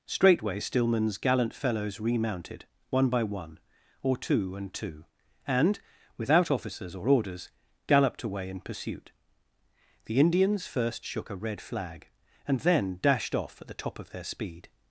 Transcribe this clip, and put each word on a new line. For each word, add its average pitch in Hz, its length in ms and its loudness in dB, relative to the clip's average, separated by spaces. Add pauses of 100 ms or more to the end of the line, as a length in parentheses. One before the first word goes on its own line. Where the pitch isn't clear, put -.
Straightway 107 540 4
Stillman's 113 580 0
gallant 127 360 2
fellows 107 460 -2
remounted, 110 640 -2 (240)
one 131 200 2
by 120 140 2
one, 92 360 -6 (420)
or 131 160 0
two 95 380 0
and 98 180 -8
two, 80 320 -8 (420)
and, 143 320 2 (380)
without 151 340 4
officers 101 440 -4
or 92 120 -4
orders, 98 420 0 (380)
galloped 139 360 4
away 95 260 -4
in 92 120 -6
pursuit. - 500 -8 (960)
The 113 140 2
Indians 180 480 4
first 117 380 -2
shook - 240 -6
a 104 60 -6
red 101 260 -4
flag, 87 460 -8 (400)
and 131 140 0
then 110 400 2
dashed 135 340 2
off 90 260 -4
at - 60 -16
the 110 60 -12
top - 260 -6
of 98 100 -12
their 90 140 -10
speed. 87 460 -8 (220)